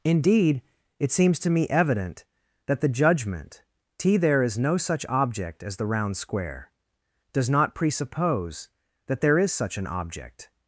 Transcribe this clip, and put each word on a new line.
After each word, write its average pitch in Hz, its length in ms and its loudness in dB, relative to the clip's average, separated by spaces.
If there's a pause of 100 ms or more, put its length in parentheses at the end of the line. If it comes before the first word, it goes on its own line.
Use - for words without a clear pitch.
Indeed, 165 600 4 (360)
it 143 120 0
seems 180 280 4
to 180 100 -2
me 165 180 2
evident 120 580 0 (400)
that 139 160 -2
the 151 80 2
judgment 123 720 -2 (360)
t 196 180 4
there 151 240 4
is 117 160 0
no 139 200 0
such 165 300 -4
object 117 540 -2
as 95 160 -8
the 110 80 -2
round 104 320 -2
square"; 76 540 -6 (640)
does 127 180 0
not 143 240 2
presuppose 143 920 -4 (380)
that 135 120 -4
there 151 180 4
is 185 140 2
such - 260 -6
an 95 100 -4
object. 82 640 -10 (160)